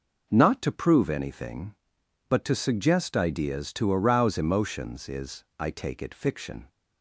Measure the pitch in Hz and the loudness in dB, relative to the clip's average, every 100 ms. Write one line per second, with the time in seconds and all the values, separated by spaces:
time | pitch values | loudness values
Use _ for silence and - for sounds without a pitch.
0 | _ _ _ 107 170 262 151 - 170 156 | _ _ _ 6 6 4 -4 -2 4 4
1 | 80 73 69 - 60 60 101 - _ _ | 4 -2 -6 -8 -10 -10 -12 -14 _ _
2 | _ _ _ 123 - 135 - 110 147 175 | _ _ _ -2 0 -2 0 0 2 2
3 | - 113 85 80 71 69 73 - 104 95 | 0 0 0 0 -2 -4 -8 -2 0 2
4 | 110 120 117 87 80 98 104 - 58 60 | 4 4 2 2 0 0 0 -6 -8 -10
5 | - 67 67 - _ - 78 - 71 65 | -10 -8 -8 -14 _ -8 -8 -6 -8 -8
6 | 65 - 143 - - 58 62 _ _ _ | -12 -6 -6 -6 -12 -12 -16 _ _ _